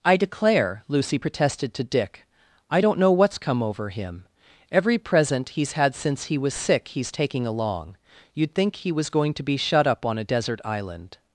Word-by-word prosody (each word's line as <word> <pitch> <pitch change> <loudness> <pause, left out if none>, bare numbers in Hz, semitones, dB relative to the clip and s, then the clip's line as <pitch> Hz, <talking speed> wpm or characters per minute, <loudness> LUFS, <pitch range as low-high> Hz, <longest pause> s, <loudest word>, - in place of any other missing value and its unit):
"I 180 +1 +7
declare," 195 - +2
Lucy 145 0 0
protested 140 -5 -2
to - - -4
Dick, - - -2 0.5
"I 175 +4 +5
don't 210 -1 +3
know 190 0 +6
what's 200 +2 +4
come 125 -5 -1
over 105 -1 -5
him. 95 -4 -10 0.5
Every 230 +6 +4
present 145 -9 +2
he's 150 -3 -3
had 140 -3 +2
since 145 -4 -3
he 155 - -2
was 140 -1 -1
sick - - +1
he's 130 -3 -5
taking 135 -4 -2
along. 105 -6 -4 0.4
You'd 155 0 -1
think 195 +1 +1
he 180 - -4
was 155 -2 -1
going 150 -1 +1
to 150 - -8
be 140 0 0
shut 150 +1 +3
up - - 0
on 115 -1 -1
a 110 - -4
desert 120 0 -2
island." 95 -5 -8
140 Hz, 195 wpm, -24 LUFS, 110-160 Hz, 0.5 s, I